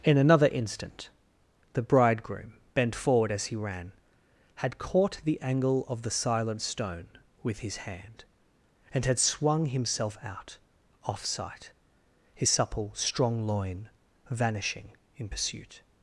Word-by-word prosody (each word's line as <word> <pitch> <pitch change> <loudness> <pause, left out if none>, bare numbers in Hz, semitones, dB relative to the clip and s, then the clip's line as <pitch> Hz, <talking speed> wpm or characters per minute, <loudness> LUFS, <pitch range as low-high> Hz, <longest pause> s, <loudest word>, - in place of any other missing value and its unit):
In 155 -2 +7
another 150 +2 +8
instant 115 -6 -6 0.6
the 130 - 0
bridegroom, 115 -4 +3 0.2
bent 120 -5 +2
forward 115 -6 +3
as 100 0 -2
he 115 - -6
ran, 95 -4 -7 0.6
had - - -4
caught 190 +2 +1
the 155 - 0
angle 130 0 +1
of 120 -3 -6
the 115 - -4
silent 115 -1 0
stone 85 -6 -5 0.3
with 110 -4 -4
his 100 -2 -6
hand, 100 +4 -13 0.7
and 130 - 0
had 130 -1 +2
swung 150 +5 +4
himself 120 -5 -2
out - - -12 0.5
off - - -6
sight, - - -5 0.6
his - - +3
supple, 105 -2 +2
strong 115 -1 0
loin 100 0 -4 0.4
vanishing 115 -5 -2 0.2
in - - -11
pursuit. - - -5
115 Hz, 130 wpm, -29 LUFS, 105-130 Hz, 0.7 s, another